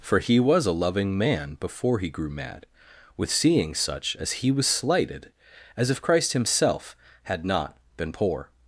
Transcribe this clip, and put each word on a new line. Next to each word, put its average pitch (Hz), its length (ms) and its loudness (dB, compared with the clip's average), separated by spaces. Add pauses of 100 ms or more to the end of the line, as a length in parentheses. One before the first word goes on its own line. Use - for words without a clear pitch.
For - 180 2
he 120 200 4
was 139 260 4
a 95 60 2
loving 92 460 0
man 110 420 -2
before 123 400 -2
he 90 100 -4
grew 76 200 -6
mad - 360 -10 (520)
with 92 120 -2
seeing 117 460 2
such - 420 -4
as - 140 -4
he - 180 0
was 139 160 2
slighted, 123 640 -2 (460)
as 123 140 2
if 131 120 0
Christ 170 300 2
Himself - 640 0 (280)
had 85 200 -4
not 85 320 -2 (200)
been 78 160 -4
poor. 78 380 -2 (180)